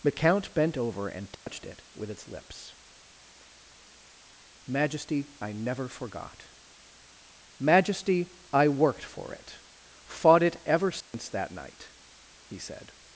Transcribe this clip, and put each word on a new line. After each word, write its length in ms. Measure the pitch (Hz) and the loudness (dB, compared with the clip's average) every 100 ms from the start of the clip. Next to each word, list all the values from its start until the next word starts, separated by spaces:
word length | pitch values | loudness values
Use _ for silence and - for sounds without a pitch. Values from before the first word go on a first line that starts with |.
The 80 | 147 | 0
count 420 | - 160 202 196 | 2 2 2 0
bent 240 | - 160 143 | 0 0 0
over 300 | 117 98 101 | -4 -4 -6
and 240 | 92 101 | -6 -12
touched 340 | - - - | -12 -14 -12
it 180 | 95 95 - | -14 -16 -18
with 160 | - 104 | -10 -10
its 180 | 104 - | -10 -12
lips. 480 | 98 - - - - - - - - - - - - - - - - - - - - - - | -14 -14 -18 -18 -20 -20 -20 -20 -20 -20 -20 -20 -20 -20 -20 -20 -20 -20 -20 -20 -20 -20 -20
"Majesty, 640 | - 131 147 147 - 147 139 - | -4 0 0 -2 -4 -4 -4 -10
I 120 | 104 | -8
never 360 | 104 117 123 127 | -4 -4 -4 -6
forgot! 600 | - 120 - - - - - - - - - - - - - - - | -8 -10 -10 -12 -16 -20 -20 -20 -20 -20 -20 -20 -20 -20 -20 -20 -2
Majesty, 720 | 139 180 185 196 - 180 175 - - | 6 6 6 -2 0 0 0 -10 -2
I 160 | 139 147 | 4 4
worked 360 | 139 147 - | 4 2 2
for 300 | - - - | -12 -12 -12
it, 280 | - - - - - - - | -12 -16 -20 -20 -20 -20 -20
fought 360 | - - 165 165 | -18 4 8 8
it 160 | 170 - | 6 0
ever 260 | - 165 190 | 0 2 2
since 380 | - - 110 - | -4 -10 -12 -6
that 220 | 101 90 | -6 -6
night!" 400 | 90 67 - - - - - - - - | -8 -14 -16 -20 -20 -20 -20 -20 -20 -16
he 100 | 98 | -14
said. 360 | - - - - - | -12 -14 -16 -20 -20